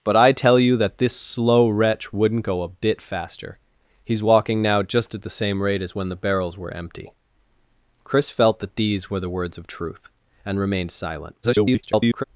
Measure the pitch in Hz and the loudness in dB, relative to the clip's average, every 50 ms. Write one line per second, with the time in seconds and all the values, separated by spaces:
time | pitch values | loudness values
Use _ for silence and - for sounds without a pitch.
0 | _ 104 104 110 120 131 135 - - 123 127 127 127 123 127 113 107 98 - _ | _ 2 4 6 6 6 4 4 4 4 6 6 4 4 4 2 0 -2 0 _
1 | 127 120 - - - - - 123 117 117 117 120 120 113 104 104 110 110 110 - | -2 -2 -2 -4 -8 -8 -4 0 2 4 6 6 6 4 4 2 2 2 2 -2
2 | - - - 101 107 107 110 117 107 104 92 90 87 85 92 _ - 107 104 - | -6 -10 -2 0 0 0 0 -2 -4 -2 -4 -4 -4 -8 -8 _ -2 -2 -2 -2
3 | - - 98 87 85 82 - - - - - _ _ _ _ _ _ _ _ _ | -6 -10 -8 -8 -8 -10 -14 -16 -16 -16 -18 _ _ _ _ _ _ _ _ _
4 | _ - 117 107 107 107 113 110 104 - 113 110 110 107 104 104 98 - - 120 | _ -4 -4 -2 4 6 6 6 6 2 -2 0 2 2 2 0 0 0 -2 -2
5 | 110 - - 101 - - - - 110 101 101 98 98 101 101 95 95 87 - 101 | -2 -2 -12 -12 -12 -12 -6 -4 -2 -2 -2 -2 -2 -2 -2 -2 -4 -6 -6 -6
6 | 95 92 92 90 - 98 98 95 92 87 85 98 90 87 - 85 87 85 - - | -6 -6 -6 -4 -2 -2 -2 0 -2 -4 -8 -10 -12 -10 -10 -10 -12 -12 -14 -16
7 | - - _ _ _ _ _ _ _ _ _ _ _ _ _ _ _ _ _ _ | -18 -18 _ _ _ _ _ _ _ _ _ _ _ _ _ _ _ _ _ _
8 | _ - - 139 139 - - - 117 113 107 _ - 95 _ - 110 107 104 98 | _ -2 -2 -2 -2 -2 0 2 2 2 2 _ -10 -10 _ -2 -2 0 0 -2
9 | - - 101 95 90 90 90 92 90 87 - - - - - - 85 80 - - | -4 -6 -6 -6 -6 -4 -4 -4 -6 -6 -8 -14 -16 -16 -10 -10 -8 -10 -10 -14
10 | _ - _ _ _ _ _ _ _ 101 98 98 98 98 98 92 87 85 - - | _ -20 _ _ _ _ _ _ _ -6 -4 -2 -2 -2 -2 -2 -4 -6 -8 -8
11 | 98 82 80 78 76 - - _ - 117 123 107 104 113 127 117 - - - 107 | -8 -8 -8 -10 -12 -14 -18 _ -2 0 2 2 2 2 0 0 0 -2 0 2
12 | 117 117 113 - - _ _ | 2 2 0 0 -6 _ _